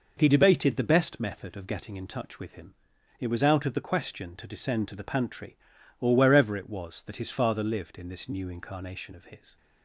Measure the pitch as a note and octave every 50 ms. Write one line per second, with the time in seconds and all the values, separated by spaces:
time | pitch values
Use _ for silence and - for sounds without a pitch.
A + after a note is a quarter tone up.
0 | _ _ _ - D3+ C#3+ C#3 C#3 F#3 G3 F3+ C#3+ - C#3 A2 - A#2 - D#3 F3
1 | E3+ - - - A#2 G2+ - - - F2+ - G2+ F#2+ - A2 F#2 - - G2+ F#2+
2 | F#2+ F#2+ - B2+ - _ - - F#2+ E2+ - E2+ E2+ F#2 _ _ _ _ _ _
3 | _ _ _ _ C3 A2+ A#2 A2 C3+ D3 D#3 D3 C#3+ C#3+ A#2 C3+ - - - E3+
4 | - - - - G2+ F2 F2 - - G2+ G#2 - - - B2 A2+ G#2 - G2+ F#2+
5 | G2+ - - C3 B2 A2 - - - - _ _ _ _ _ _ - - _ _
6 | - A#2+ B2 B2 C3+ C3 C#3 D3 B2 G#2 G#2 G2 F2+ - G#2+ F#2+ F2 E2 - -
7 | - - G#2+ - A2+ - - - B2+ A2+ G#2+ G#2+ G#2 G#2+ A2+ G#2 E2+ - - -
8 | F2 F2+ F2+ F2 - - F#2+ F#2+ F#2 F2+ F2 F2 - - G2 F#2 F2+ F2+ F#2 -
9 | - - F#2+ F2 - - - - _ - - _ _ _ _ _